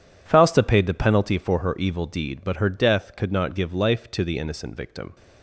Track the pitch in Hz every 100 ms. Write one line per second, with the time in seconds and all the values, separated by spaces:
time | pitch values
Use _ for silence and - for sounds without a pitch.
0 | _ - - 160 165 - 110 110 92 90
1 | 110 107 98 95 - 87 90 - 95 85
2 | 80 87 73 67 95 87 104 92 120 101
3 | - - 95 95 87 95 87 90 107 117
4 | - - 87 73 78 76 64 57 - -
5 | 50 - _ _